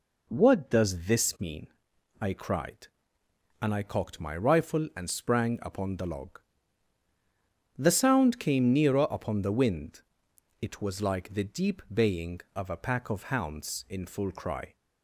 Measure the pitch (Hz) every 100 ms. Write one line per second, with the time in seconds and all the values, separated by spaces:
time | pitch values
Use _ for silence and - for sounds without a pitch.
0 | _ _ _ 120 240 226 - 113 107 90
1 | 87 113 - - 85 76 - _ _ _
2 | _ _ 101 92 - 90 - - - _
3 | _ _ _ _ _ _ 110 104 101 110
4 | 87 - 78 80 117 165 160 156 156 -
5 | 90 - - 120 117 117 87 - 95 92
6 | 90 71 - - _ _ _ _ _ _
7 | _ _ _ _ _ _ _ - 147 180
8 | 262 269 262 240 - 135 123 135 151 135
9 | 151 104 - 104 98 110 127 82 71 -
10 | _ _ _ _ _ _ 107 - 101 92
11 | 101 95 - 98 101 - 190 196 - 104
12 | 110 87 82 87 - - 95 85 - 123
13 | - 104 - 131 78 76 - - - 95
14 | 87 - 98 - 95 69 - _ _ _